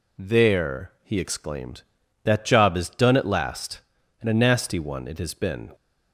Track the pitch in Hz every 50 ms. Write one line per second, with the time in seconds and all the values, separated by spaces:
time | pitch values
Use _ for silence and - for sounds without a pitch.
0 | _ _ _ - 95 95 113 117 117 110 98 90 82 71 67 64 92 - _ _
1 | _ _ 113 95 82 - - - - 78 73 67 64 62 62 - _ _ _ _
2 | _ _ _ _ _ 110 107 107 - - 127 113 104 98 85 90 85 - _ -
3 | 127 123 127 139 - 95 98 87 71 62 - - - - - - _ _ _ _
4 | _ _ _ _ - 113 110 113 120 123 123 120 - - - 87 76 73 69 65
5 | 64 65 82 80 90 76 - _ 107 92 71 58 57 - - _ _ _ _ _
6 | _ _